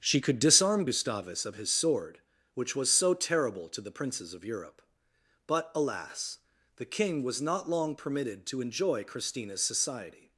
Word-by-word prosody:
She 145 Hz, -, +4 dB
could 135 Hz, -2 st, 0 dB
disarm 190 Hz, -, +8 dB
Gustavus -, -, -2 dB
of -, -, -10 dB
his -, -, -3 dB
sword, 470 Hz, 0 st, +1 dB, 0.3 s
which 125 Hz, +2 st, -4 dB
was 130 Hz, -2 st, 0 dB
so 180 Hz, +6 st, +7 dB
terrible 160 Hz, -, -1 dB
to -, -, -8 dB
the 105 Hz, 0 st, -13 dB
princes 130 Hz, -, -7 dB
of 90 Hz, -, -16 dB
Europe. -, -, -10 dB, 0.7 s
But 160 Hz, +1 st, -1 dB
alas! 150 Hz, -3 st, -4 dB, 0.4 s
the -, -, -9 dB
king 175 Hz, -11 st, -2 dB
was 125 Hz, +1 st, -3 dB
not 180 Hz, +5 st, -2 dB
long 160 Hz, -4 st, -1 dB
permitted 135 Hz, -, -6 dB
to 130 Hz, -1 st, -4 dB
enjoy 120 Hz, -, -2 dB
Christina's 100 Hz, -7 st, -6 dB
society. -, -, -1 dB
145 Hz, 160 wpm, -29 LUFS, 125-170 Hz, 0.7 s, disarm